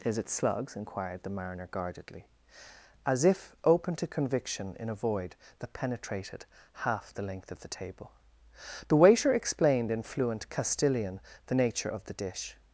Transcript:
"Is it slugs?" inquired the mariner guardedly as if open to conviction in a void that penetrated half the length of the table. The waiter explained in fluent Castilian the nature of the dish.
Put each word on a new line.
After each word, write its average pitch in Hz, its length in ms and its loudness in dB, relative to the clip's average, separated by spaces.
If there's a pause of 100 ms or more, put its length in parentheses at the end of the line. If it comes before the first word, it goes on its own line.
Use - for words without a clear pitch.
"Is 110 140 0
it 110 120 -4
slugs?" 120 460 -2
inquired 92 480 -8
the 98 60 -8
mariner 92 380 -8
guardedly 90 580 -8 (800)
as 131 180 2
if 185 400 4
open 170 320 4
to 165 120 -4
conviction 123 720 -4
in 113 100 -6
a 110 60 -4
void 98 400 -2 (240)
that - 140 -12
penetrated - 720 -6 (280)
half - 400 -4
the - 80 -6
length 95 300 -8
of 87 100 -12
the - 60 -14
table. - 440 -10 (760)
The 156 80 6
waiter 214 360 8
explained 135 580 2
in 113 120 -2
fluent 117 460 -4
Castilian 117 720 0 (260)
the 127 80 0
nature 127 360 2
of - 180 -4
the - 80 -12
dish. - 440 -6 (160)